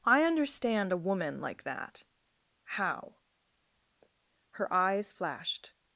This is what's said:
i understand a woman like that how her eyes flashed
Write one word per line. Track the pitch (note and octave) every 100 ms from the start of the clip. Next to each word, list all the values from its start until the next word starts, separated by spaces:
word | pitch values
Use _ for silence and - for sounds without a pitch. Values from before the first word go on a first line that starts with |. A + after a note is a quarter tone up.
i | - C4
understand | E4 E4 C#4+ - A#3+ G#3+ F#3+
a | F3+
woman | F3 G3 D#3 C#3
like | C#3 F#2
that | - B2+ - - - _ _ _ _ _
how | - - F#3 - - - _ _ _ _ _ _ _ _ - _ _ _ _
her | - G3+
eyes | F3+ F#3 G3 G#3
flashed | - E3+ C3 - - - _ _